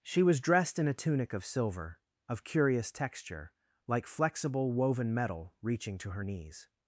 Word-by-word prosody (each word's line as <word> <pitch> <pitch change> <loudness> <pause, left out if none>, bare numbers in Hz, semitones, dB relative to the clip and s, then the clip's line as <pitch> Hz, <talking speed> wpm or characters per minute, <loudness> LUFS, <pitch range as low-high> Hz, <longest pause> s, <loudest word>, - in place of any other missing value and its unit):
She 180 - +3
was 175 -7 +6
dressed 175 +3 +4
in 155 - +3
a 140 - +2
tunic 135 -4 0
of 100 -3 -5
silver, 90 -9 -3 0.3
of 120 -3 -6
curious 130 - +2
texture, - - -7 0.3
like 120 -1 0
flexible 145 -4 0
woven 125 -2 +1
metal, 90 -8 -3
reaching 110 -3 -3
to 100 +1 -8
her 100 +2 -6
knees. 95 -6 -9
120 Hz, 165 wpm, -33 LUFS, 100-140 Hz, 0.3 s, was